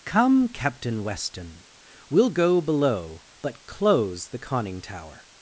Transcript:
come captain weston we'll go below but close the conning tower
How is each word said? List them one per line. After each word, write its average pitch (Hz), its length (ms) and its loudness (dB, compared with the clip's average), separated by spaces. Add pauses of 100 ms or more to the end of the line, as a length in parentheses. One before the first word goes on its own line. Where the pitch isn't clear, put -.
come 254 440 4
captain 120 540 -4
weston 87 600 -10 (440)
we'll 214 220 4
go 175 320 2
below 127 640 0 (180)
but - 240 -8
close 113 640 0
the 123 80 -10
conning 101 440 -4
tower 82 460 -16 (140)